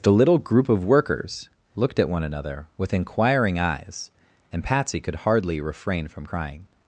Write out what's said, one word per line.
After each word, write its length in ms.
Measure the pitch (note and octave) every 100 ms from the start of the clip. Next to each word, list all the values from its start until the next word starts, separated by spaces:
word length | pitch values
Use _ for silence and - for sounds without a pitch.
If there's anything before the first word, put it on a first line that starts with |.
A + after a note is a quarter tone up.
The 80 | G#2
little 280 | G2+ C3+ E3+
group 280 | - A#2 C#3+
of 160 | G#2
workers 640 | F2+ C#3 - - - - - _ _
looked 240 | - A#2+ -
at 100 | D#2+
one 140 | F2
another 420 | D#2 D2 D2 C#2+ D2+
with 160 | - F#2
inquiring 680 | F#2+ F2 - A#2 C3+ G#2+ F2
eyes, 500 | F2 C#2 F2+ - - _ _ _ _
and 120 | F2
Patsy 360 | E2+ C3+ C3+ E2+
could 140 | -
hardly 480 | D#2 G#2+ A2+ F2+ D#2+
refrain 460 | D2+ D2 - F2+ D#2
from 180 | -
crying. 460 | D2 F2 D2+ D2 F#2+ _